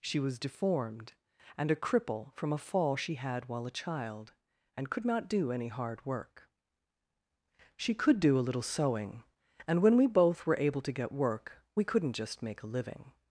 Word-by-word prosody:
She 150 Hz, -, -1 dB
was 135 Hz, -3 st, -2 dB
deformed 130 Hz, -, -2 dB, 0.4 s
and 150 Hz, +2 st, 0 dB
a -, -, +5 dB
cripple 145 Hz, -, -1 dB
from 155 Hz, -, -3 dB
a 150 Hz, -, 0 dB
fall 150 Hz, -2 st, 0 dB
she 160 Hz, +4 st, -3 dB
had 125 Hz, -2 st, -5 dB
while 120 Hz, -1 st, -6 dB
a 125 Hz, -, -7 dB
child, 115 Hz, -9 st, -7 dB, 0.4 s
and 135 Hz, +1 st, -6 dB
could 250 Hz, -, -4 dB
not 230 Hz, -2 st, 0 dB
do 190 Hz, -, +1 dB
any 120 Hz, -1 st, -3 dB
hard 115 Hz, -1 st, -7 dB
work. 130 Hz, -4 st, -7 dB, 1.3 s
She 235 Hz, -, 0 dB
could 295 Hz, +2 st, +5 dB
do 145 Hz, -6 st, +6 dB
a -, -, +3 dB
little 125 Hz, 0 st, -1 dB
sewing, 115 Hz, -5 st, -2 dB, 0.4 s
and 165 Hz, +2 st, +3 dB
when 220 Hz, +3 st, +9 dB
we 265 Hz, +2 st, +8 dB
both 175 Hz, -8 st, +5 dB
were 160 Hz, -, +3 dB
able 145 Hz, -1 st, +1 dB
to 140 Hz, -, -4 dB
get 125 Hz, -3 st, -4 dB
work 125 Hz, -6 st, -3 dB
we 210 Hz, -, +3 dB
couldn't 200 Hz, -, +1 dB
just 110 Hz, +2 st, -6 dB
make 110 Hz, -3 st, -8 dB
a -, -, -9 dB
living. 125 Hz, +4 st, -7 dB
135 Hz, 190 wpm, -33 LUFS, 120-165 Hz, 1.3 s, when